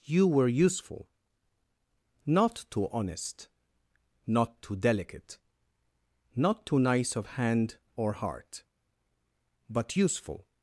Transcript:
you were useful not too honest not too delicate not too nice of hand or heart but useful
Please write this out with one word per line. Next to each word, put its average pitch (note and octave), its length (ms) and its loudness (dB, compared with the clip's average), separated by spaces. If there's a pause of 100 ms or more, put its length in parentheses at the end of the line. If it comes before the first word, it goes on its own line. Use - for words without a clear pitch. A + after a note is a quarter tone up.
you F3+ 240 4
were C#3 200 4
useful D3+ 600 0 (1160)
not F#3+ 460 2
too G2+ 180 -2
honest - 600 -6 (760)
not A2+ 360 0
too G2+ 140 -8
delicate G2+ 640 -2 (1000)
not F3+ 280 0
too C#3+ 140 0
nice B2+ 380 2
of G#2+ 100 -6
hand A#2 500 0 (180)
or G#2+ 180 -2
heart - 500 -8 (1040)
but A2+ 280 -4
useful F3 520 -2 (160)